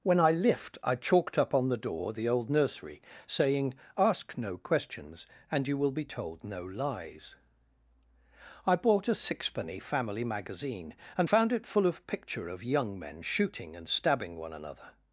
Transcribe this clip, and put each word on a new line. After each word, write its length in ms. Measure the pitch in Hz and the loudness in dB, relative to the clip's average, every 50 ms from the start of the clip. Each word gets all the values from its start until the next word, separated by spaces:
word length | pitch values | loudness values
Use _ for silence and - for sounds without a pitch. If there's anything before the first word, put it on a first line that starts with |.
| _ | _
When 160 | 202 180 175 | 4 6 6
I 120 | 165 160 | 6 6
lift 480 | 165 165 196 240 175 - - - - - - | 6 6 4 4 2 2 -4 -16 -16 -6 -2
I 120 | 123 127 | -2 -2
chalked 420 | 127 - - 180 180 180 - - | 0 2 6 6 6 4 4 2
up 160 | 160 135 - - | 2 2 4 2
on 160 | 135 127 131 | 2 2 2
the 80 | 127 | 0
door 340 | 107 - 113 85 80 87 101 | 0 -2 -4 -4 -2 -4 -4
the 160 | 110 110 110 | -4 -2 0
old 220 | 117 123 123 117 113 | 2 2 2 0 2
nursery 540 | 143 151 143 - - - - 76 73 - - - - - - | 2 2 2 2 0 -8 -12 -12 -14 -14 -18 -20 -20 -20 -8
saying 480 | - - - 151 135 139 139 139 131 127 - - - - | -4 0 2 2 2 2 2 0 -2 -4 -8 -18 -10 0
"Ask 380 | - 190 226 190 - - - - | 2 4 4 4 0 -6 -10 -8
no 220 | - 117 101 90 | -6 -4 -4 -6
questions 680 | - _ - 170 147 - - - - 73 76 82 - - _ - - - _ | -8 _ 2 2 2 2 -2 -12 -12 -12 -14 -14 -16 -18 _ -20 -20 -8 _
and 160 | - 143 135 | -2 -2 0
you 100 | 139 143 | 0 0
will 140 | 139 143 139 | 0 0 0
be 140 | 131 151 147 | 0 -2 -8
told 380 | - - - 98 82 82 80 - | -6 -6 -6 -6 -6 -8 -8 -10
no 220 | 104 101 90 90 | -8 -8 -6 -8
lies." 680 | 92 95 107 135 147 123 95 82 76 76 78 - - - _ _ _ _ _ _ _ _ _ _ _ _ _ _ _ _ _ _ _ _ - - - - - - | -8 -6 -4 -4 -4 -4 -4 -8 -10 -14 -16 -20 -20 -20 _ _ _ _ _ _ _ _ _ _ _ _ _ _ _ _ _ _ _ _ -20 -20 -20 -20 -2 2
I 100 | - 180 | 2 2
bought 320 | 175 - 240 214 196 202 | 4 6 4 4 4 4
a 80 | 240 220 | 0 -2
sixpenny 640 | - - - - - - - - - 85 82 90 95 | 0 -2 -4 -4 -4 -6 -6 -4 -4 -6 -6 -8 -10
family 440 | - - 151 135 120 107 101 110 120 | -6 -2 -2 0 0 -2 -2 -4 -2
magazine, 720 | 120 107 104 95 95 98 85 143 139 117 92 82 78 - _ - - - | -2 -4 -4 -6 -8 -10 -8 -6 -6 -6 -8 -10 -12 -14 _ -20 -6 -2
and 120 | - 175 | 0 2
found 240 | - - 220 226 226 | 4 4 4 4 2
it 160 | 240 220 - | 0 -2 -4
full 200 | - - 208 196 | 0 2 4 4
of 180 | 180 160 - _ | 4 0 -2 _
picture 420 | - - - - - - 120 87 85 | -8 -8 -8 -6 -8 -8 -6 -6 -6
of 140 | 92 90 104 | -8 -6 -2
young 340 | 120 135 147 127 104 98 | 0 0 0 0 0 -4
men 260 | 92 82 76 73 82 85 | -8 -10 -10 -12 -10 -8
shooting 520 | - - - 208 - - - 95 80 80 | -4 0 0 0 0 0 -10 -12 -12 -12
and 140 | 87 82 - | -12 -6 -4
stabbing 480 | - - - 165 143 127 107 87 85 | -4 0 2 2 2 2 0 -8 -8
one 160 | 82 80 80 80 | -10 -10 -10 -10
another. 380 | 78 78 73 69 - - - - _ _ _ | -10 -10 -10 -12 -12 -16 -20 -20 _ _ _